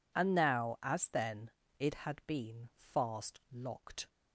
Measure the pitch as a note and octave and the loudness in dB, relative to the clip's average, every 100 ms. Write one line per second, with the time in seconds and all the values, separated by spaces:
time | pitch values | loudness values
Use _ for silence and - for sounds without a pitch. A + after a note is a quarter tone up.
0 | _ - F#3+ F3+ D3+ B2 A#2 A#2 C3 E3 | _ 2 4 6 6 4 0 -4 -2 -2
1 | - B2+ A2+ G#2+ A2+ _ _ _ C#3+ - | 0 0 -2 -4 -12 _ _ _ -2 0
2 | D#3 D3 - C#3+ A2+ A2+ A#2 _ - D3+ | -6 -6 -4 -4 -4 -10 -14 _ -2 0
3 | A#2 A2 - - _ A#2+ B2 - - - | 0 -2 -8 -14 _ -10 -8 -8 -12 -12
4 | - _ _ | -12 _ _